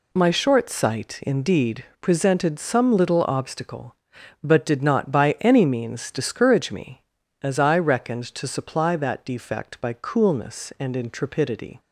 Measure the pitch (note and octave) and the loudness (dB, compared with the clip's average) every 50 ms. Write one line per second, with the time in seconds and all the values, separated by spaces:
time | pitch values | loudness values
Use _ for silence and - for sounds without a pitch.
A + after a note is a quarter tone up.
0 | _ _ _ F#3 F3 E3+ E3+ - - C#4 C#4 B3 - - - - - A2+ A2 A2 | _ _ _ 2 4 4 2 2 2 4 4 2 2 0 -4 -2 -2 -2 -2 -4
1 | G2 - - - - - C#3 C3+ C3 F#3+ F#3+ D#3 B2 A#2 A2 - - - _ _ | -8 -10 -14 -8 -6 -4 -2 -2 0 2 2 2 2 0 -4 -8 -12 -18 _ _
2 | - - F3 D#3+ - G3 F#3 F3+ - E3+ D3+ - - - - A#3 B3 B3+ A#3 F#3+ | 0 0 0 2 4 2 2 2 0 -2 -4 -4 -8 -2 0 2 4 4 4 4
3 | F3+ E3+ F3 E3+ - - C3+ C3 B2+ - - - B2 - B2+ A#2+ A#2+ A#2+ _ _ | 4 2 2 0 2 0 -2 -4 -4 -6 -12 -14 -12 -12 -12 -14 -14 -18 _ _
4 | _ _ _ - - - _ _ - D3 D#3+ D#3 D#3 - D3+ B2+ C#3 D3+ C#3 B2 | _ _ _ -20 -20 -20 _ _ 2 2 2 2 4 0 -2 2 2 2 2 2
5 | - - C3+ C#3+ C#3+ D3 D3 - - A3+ C4 B3+ F#3 C#3 B2+ A#2 A#2 A2+ A#2 A2+ | 0 0 2 2 4 4 2 2 4 6 6 6 6 4 2 -2 -4 -6 -8 -10
6 | - - - - - - - - A#3+ C4 A#3+ F3+ - - - F2 - - C3 _ | -12 -8 -8 -6 -6 -6 -2 2 4 4 4 2 0 -4 -10 -10 -12 -14 -18 _
7 | _ _ _ _ _ _ _ _ - C#3 C3 D3 C#3+ C#3+ D#3+ F3+ F3 D3 C3 A#2 | _ _ _ _ _ _ _ _ -6 -4 0 2 2 4 4 2 4 2 0 0
8 | - - A#2 A#2+ A#2+ - _ - - C3 - - - - - D#3+ D#3 E3+ F3 D#3+ | 0 -6 -8 -8 -8 -10 _ -10 -10 -6 -8 -8 -10 -4 -4 -2 0 0 0 -2
9 | D3 C3 A2+ - _ - B2+ A#2+ - - A2 A2 - _ - _ - A#2+ A#2+ _ | -2 -4 -4 -6 _ -8 -8 -8 -6 -6 -8 -8 -8 _ -12 _ -6 -6 -6 _
10 | - - - A#3 A3 G3 D#3 A#2 - A#2 - - - - - _ C#3 B2+ B2 B2+ | -10 -4 2 2 4 4 2 0 -4 -8 -12 -14 -14 -16 -8 _ -6 -4 -2 -4
11 | A#2+ A#2 - - D3+ B2 - - D3 B2+ A2+ G2 - - - - _ _ | -6 -6 -6 -8 -8 -4 -2 -2 -2 -2 -2 -8 -10 -16 -16 -20 _ _